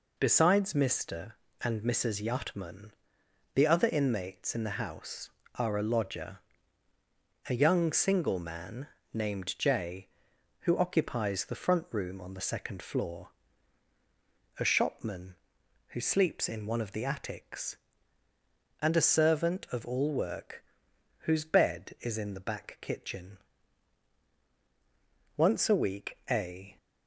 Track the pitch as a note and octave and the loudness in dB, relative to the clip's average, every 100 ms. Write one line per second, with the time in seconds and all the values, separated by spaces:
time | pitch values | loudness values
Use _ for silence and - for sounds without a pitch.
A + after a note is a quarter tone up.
0 | _ _ B2+ - E3 G3+ F#3+ D3 C3+ - | _ _ 2 6 6 6 2 2 2 0
1 | - E2 G2 - _ _ A#2+ A2 A2+ A#2+ | -4 -8 -8 -14 _ _ -2 0 0 0
2 | A#2+ G2 G#2+ B2+ - G2+ F2 F#2 G#2+ _ | -2 -2 -2 -2 -4 -8 -8 -10 -18 _
3 | _ _ _ _ _ - C#3+ E3+ A3+ D#3 | _ _ _ _ _ 2 4 4 4 2
4 | C3+ A2 F#2 - - A#2 A2 G2+ G2 F2+ | 2 0 -4 -8 -6 -4 -4 -4 -6 -8
5 | - - - _ _ - A#2 G#2 G#2+ A#2 | -12 -12 -14 _ _ -2 0 0 2 0
6 | G#2 E2+ E2+ G2 _ _ _ _ _ _ | 0 -6 -10 -12 _ _ _ _ _ _
7 | _ _ _ _ - B2 D3 F3+ E3 - | _ _ _ _ -4 4 4 6 2 2
8 | - G3 B2+ F#2 E2+ E2 F2+ A2 C#3+ _ | 2 2 2 0 -4 -8 -8 -10 -12 _
9 | _ A2+ G#2+ G2 F2+ - C#3+ A#2+ F2 F#2 | _ -4 -2 -2 -6 0 2 2 -2 -8
10 | - _ _ _ _ _ - E3+ F3 - | -14 _ _ _ _ _ 0 2 4 2
11 | - A#2+ G#2 G2 - A#2+ - F3+ - G#2+ | 0 0 0 -2 -4 -2 2 2 2 -4
12 | F#2 F#2+ F2+ F#2+ - A2 - F#2+ - C3+ | -2 -6 -10 -6 -4 -6 -6 -10 -4 -2
13 | F#2 F2 F2+ _ _ _ _ _ _ _ | -2 -6 -14 _ _ _ _ _ _ _
14 | _ _ _ _ _ - A#2 - - - | _ _ _ _ _ -4 -2 0 0 -2
15 | G#2+ F#2 F2+ - _ _ _ _ _ - | -8 -6 -10 -18 _ _ _ _ _ -6
16 | - G3 F#3+ - - A2+ G#2 A#2 G#2 G#2+ | -2 2 0 0 -6 -4 -2 -2 -2 -4
17 | B2+ C#3+ - F2 _ - - - _ _ | -4 -6 -8 -10 _ -10 -10 -12 _ _
18 | _ _ _ _ _ _ _ _ D#3 E3 | _ _ _ _ _ _ _ _ 0 2
19 | - - D#3 D3+ E3+ F#3 - B2 A2 B2+ | 4 4 4 4 0 -2 -4 -6 -2 0
20 | D3 C#3 F2+ F2+ - - _ _ _ _ | 0 0 -2 -4 -10 -18 _ _ _ _
21 | _ _ - D#3+ D3+ F#3+ G#2+ E2+ - - | _ _ 0 0 4 6 6 2 -12 -8
22 | A#2+ G#2+ G#2 F#2+ F#2+ G#2 - - - C3 | -6 -4 -4 -4 -4 -6 -8 -12 -6 -6
23 | - F#2+ F2+ G2 _ _ _ _ _ _ | -6 -10 -12 -18 _ _ _ _ _ _
24 | _ _ _ _ _ _ _ _ _ _ | _ _ _ _ _ _ _ _ _ _
25 | _ _ _ - E3+ A3 - G3 G#2 G2 | _ _ _ 4 4 4 2 4 2 -2
26 | - - - A#2 F2+ F2+ G2 - _ _ | -8 -12 -2 0 0 -8 -14 -20 _ _